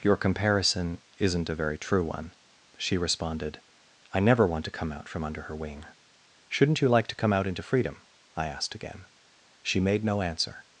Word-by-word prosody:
'Your 100 -1 +5
comparison 95 -3 +2 0.2
isn't 90 -5 +1
a 80 - -2
very 75 -1 -2
true 95 +2 +1
one,' 80 +1 -7 0.5
she 95 - 0
responded, 80 -3 -2 0.5
'I 95 - +2
never 115 +1 +7
want 80 -2 -3
to - - -5
come 80 -1 -5
out 75 0 -12
from 85 - -6
under 75 0 -7
her 75 - -10
wing.' 75 -1 -10 0.6
'Shouldn't 155 +3 +4
you 135 - +5
like 115 -2 +5
to - - -5
come 110 -2 +2
out 95 0 +2
into 90 -3 -4
freedom?' - - 0 0.3
I 80 0 -2
asked 75 -2 -4
again. - - -12 0.6
She - - +1
made 100 +3 +2
no 100 -2 +1
answer. 85 -3 -2
90 Hz, 190 wpm, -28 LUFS, 80-100 Hz, 0.6 s, never